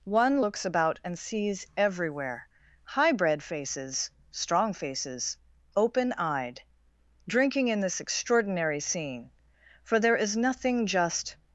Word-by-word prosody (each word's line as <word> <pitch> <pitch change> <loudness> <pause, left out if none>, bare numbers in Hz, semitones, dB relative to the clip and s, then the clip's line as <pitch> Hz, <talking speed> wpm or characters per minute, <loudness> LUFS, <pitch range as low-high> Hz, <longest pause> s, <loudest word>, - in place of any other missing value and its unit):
One 240 +7 +4
looks 210 -6 0
about 165 -4 +1
and 175 -1 -7
sees 205 +1 -4
everywhere 160 -11 -1 0.3
high 300 +4 +4
bred 155 - +2
faces, 135 - -4 0.2
strong 175 - +1
faces, 130 - -4 0.4
open 245 +4 +2
eyed, 140 - -3 0.7
drinking 260 +1 +3
in 215 -2 +1
this 185 -2 -1
extraordinary 185 - +1
scene. 140 - -4 0.5
For 225 0 +3
there 230 +1 +5
is 215 0 0
nothing 250 -1 +1
just 180 -3 0
190 Hz, 120 wpm, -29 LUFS, 150-230 Hz, 0.7 s, there